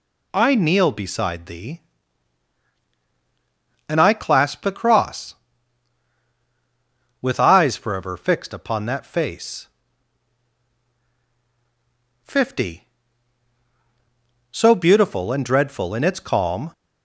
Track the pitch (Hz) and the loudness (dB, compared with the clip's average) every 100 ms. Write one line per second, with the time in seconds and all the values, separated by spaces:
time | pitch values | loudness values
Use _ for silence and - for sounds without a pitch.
0 | _ _ _ 185 254 254 156 190 175 113 | _ _ _ 0 2 2 2 2 0 -2
1 | 95 - 95 85 82 85 107 165 _ _ | -8 -4 -4 -6 -12 -12 -12 -14 _ _
2 | _ _ _ _ _ _ _ _ _ _ | _ _ _ _ _ _ _ _ _ _
3 | _ _ _ _ _ _ _ _ - 156 | _ _ _ _ _ _ _ _ -2 4
4 | 180 220 - 139 139 - 202 190 - 208 | 4 2 2 2 2 -2 -8 -4 2 2
5 | - - - - _ _ _ _ _ _ | 2 -10 -18 -20 _ _ _ _ _ _
6 | _ _ _ _ _ _ _ _ _ _ | _ _ _ _ _ _ _ _ _ _
7 | _ _ 127 123 131 185 147 - 113 95 | _ _ -6 2 4 6 4 -2 -6 -6
8 | 92 92 - 175 - 98 - 110 107 135 | -6 -6 -2 -2 -4 -14 -6 -6 -4 -8
9 | - 175 135 85 - - - _ _ _ | -6 -4 -4 -6 -14 -16 -18 _ _ _
10 | _ _ _ _ _ _ _ _ _ _ | _ _ _ _ _ _ _ _ _ _
11 | _ _ _ _ _ _ _ _ _ _ | _ _ _ _ _ _ _ _ _ _
12 | _ _ _ 277 269 - 98 82 _ _ | _ _ _ -2 -2 -4 -6 -8 _ _
13 | _ _ _ _ _ _ _ _ _ _ | _ _ _ _ _ _ _ _ _ _
14 | _ _ _ _ _ - 226 208 165 208 | _ _ _ _ _ 2 4 4 4 4
15 | 202 98 92 139 123 131 143 - 90 110 | 2 -2 -4 -4 0 0 0 -4 -6 -2
16 | 160 190 - 110 87 92 160 _ _ _ | -2 -4 -4 -2 0 -4 -8 _ _ _